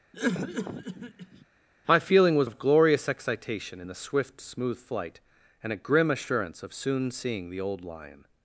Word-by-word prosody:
My 165 +1 +8
feeling 185 -2 +6
was 140 -5 +3
of 115 -4 -10
glorious 150 +1 +5
excitation 90 - -5
in 90 - -13
the 90 - -11
swift, 135 +7 -4
smooth 125 -3 -6
flight - - -8 0.4
and 110 - -5
a 110 - -3
grim 155 - +3
assurance 140 -4 -3
of - - -12
soon 130 -1 -2
seeing 120 -8 -6
the 95 +1 -7
old 95 -2 -6
lion. 75 -4 -15
125 Hz, 150 wpm, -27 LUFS, 95-145 Hz, 0.4 s, My